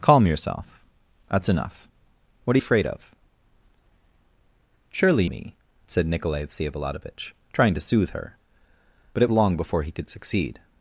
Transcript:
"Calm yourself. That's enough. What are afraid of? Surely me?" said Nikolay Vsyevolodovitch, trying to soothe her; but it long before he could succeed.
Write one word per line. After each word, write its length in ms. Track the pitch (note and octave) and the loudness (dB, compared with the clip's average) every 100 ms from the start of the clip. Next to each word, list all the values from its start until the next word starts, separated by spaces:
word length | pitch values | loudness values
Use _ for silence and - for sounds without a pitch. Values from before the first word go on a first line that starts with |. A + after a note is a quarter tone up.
"Calm 260 | - C#3+ F#2+ | 6 6 6
yourself. 540 | D2+ - - - - _ _ _ _ _ | 2 -2 -6 -12 -20 _ _ _ _ _
That's 180 | G2 - | -2 2
enough. 400 | E2+ - - - _ _ _ _ _ | 0 -2 -10 -20 _ _ _ _ _
What 140 | - C3 | 0 0
are 20 | |
afraid 300 | - A2+ - | 2 0 0
of? 260 | - - _ _ _ _ _ _ _ _ _ _ _ _ _ _ _ _ _ _ | -6 -16 _ _ _ _ _ _ _ _ _ _ _ _ _ _ _ _ _ _
Surely 360 | - F#3+ C#3 | 0 2 4
me?" 300 | F2+ - - _ _ _ - | 0 -2 -14 _ _ _ -4
said 200 | - E2 | -2 0
Nikolay 380 | E2 E2 D2 | -2 -2 -4
Vsyevolodovitch, 880 | D2 - D2+ C#2+ C#2 C#2 - - - _ _ | -6 -6 -6 -4 -8 -8 -14 -16 -18 _ _
trying 220 | - A#2 | 0 2
to 60 | E2+ | 2
soothe 300 | - A#2 F2+ | 0 0 0
her; 260 | - - _ _ _ _ _ _ _ _ | -4 -12 _ _ _ _ _ _ _ _
but 80 | - | 0
it 80 | A#2+ | 2
long 260 | A2 G#2 E2 | 4 2 0
before 260 | E2 E2+ | -2 -4
he 100 | D2+ | -4
could 160 | - D#2 | -8 -10
succeed. 520 | - - G2+ C2+ A1 _ _ | -6 -2 -2 -4 -8 _ _